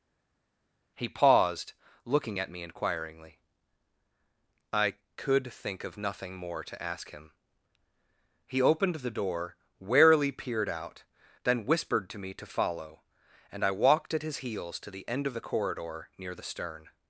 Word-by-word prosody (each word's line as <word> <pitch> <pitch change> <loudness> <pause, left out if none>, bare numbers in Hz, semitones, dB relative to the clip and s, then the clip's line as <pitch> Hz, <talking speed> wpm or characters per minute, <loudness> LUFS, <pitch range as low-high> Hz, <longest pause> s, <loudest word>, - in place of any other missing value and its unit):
He - - -3
paused, - - +5 0.3
looking 120 -6 0
at 95 - -2
me 90 0 -8
inquiringly. 80 -1 -5 1.3
I 105 -2 +3 0.2
could 135 -2 +1
think 95 -4 -7
of - - -8
nothing 100 -2 -5
more 90 -2 -6
to - - -10
ask - - -6
him. 75 +1 -15 1.2
He 130 0 0
opened 160 +5 +4
the 125 -4 -4
door, 90 -5 -3 0.2
warily 145 +7 +7
peered 115 -6 -3
out, 85 0 -7 0.4
then 125 -3 +2
whispered 160 - +1
to 105 - -9
me 95 -1 -7
to - - -12
follow, 80 -2 -3 0.5
and - - -2
I 100 - +4
walked 130 +12 +4
at 155 -1 0
his 155 -2 -4
heels 110 -9 -5
to 105 - -11
the 95 0 -11
end 135 +4 -1
of 130 - -3
the 115 - -5
corridor 80 -1 -3
near 90 -1 -7
the - - -15
stern. 80 -2 -7
100 Hz, 150 wpm, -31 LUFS, 85-130 Hz, 1.3 s, warily